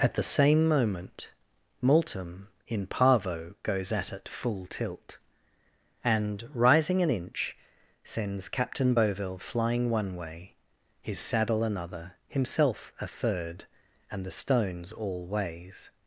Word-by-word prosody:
At - - +2
the - - 0
same 150 +3 +8
moment, 110 - -2 0.5
Multum 100 - 0 0.2
in 105 -5 -4
Parvo 95 -10 +1
goes 95 -1 -2
at - - -1
it - - -11
full 105 -7 -5
tilt; - - -8 0.8
and, 110 -1 -1
rising 155 +10 +4
an 165 - +1
inch, 90 -6 -4 0.5
sends 100 -3 -1
Captain 125 0 -1
Boville 100 -5 0
flying 120 +4 -2
one 105 -5 -2
way, 85 +1 -12 0.5
his - - -3
saddle 110 0 +4
another, 90 -4 -6 0.2
himself 135 -1 +2
a - - -6
third, 85 -1 -5 0.4
and 95 - -7
the 95 - -8
stones 95 -9 0
all 95 -5 -7
ways. 90 -2 -6
105 Hz, 125 wpm, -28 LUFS, 90-120 Hz, 0.8 s, same